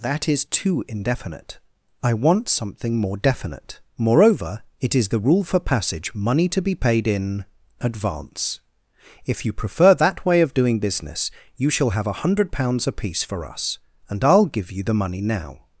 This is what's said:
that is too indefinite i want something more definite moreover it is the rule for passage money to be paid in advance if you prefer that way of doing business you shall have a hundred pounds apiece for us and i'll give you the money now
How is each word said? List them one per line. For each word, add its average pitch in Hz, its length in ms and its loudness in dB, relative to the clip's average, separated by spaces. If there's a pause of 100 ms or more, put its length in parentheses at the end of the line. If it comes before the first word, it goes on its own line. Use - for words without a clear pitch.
that 139 260 -4
is 147 180 0
too 175 420 -2
indefinite 104 720 -6 (420)
i 120 140 2
want 165 340 2
something 117 480 -4
more 101 200 -2
definite - 640 -4 (160)
moreover 113 640 4 (160)
it 131 160 -2
is 113 140 2
the 107 160 0
rule 180 180 4
for 175 160 0
passage 95 560 -2
money 127 340 0
to 190 120 -2
be - 120 -2
paid 117 340 2
in 98 380 -2 (340)
advance 98 800 -6 (680)
if - 180 -4
you 110 80 -2
prefer 180 400 4
that 170 320 0
way 175 160 4
of 151 140 0
doing 120 240 2
business 87 500 -6 (260)
you 135 140 0
shall 135 220 0
have 104 160 -2
a 101 140 -4
hundred 190 300 0
pounds 123 360 0
apiece - 360 -4
for 87 220 -6
us - 320 -8 (320)
and 101 140 -4
i'll 175 240 6
give 98 240 -6
you 92 100 -6
the 107 200 0
money 92 200 -4
now 90 460 -6 (140)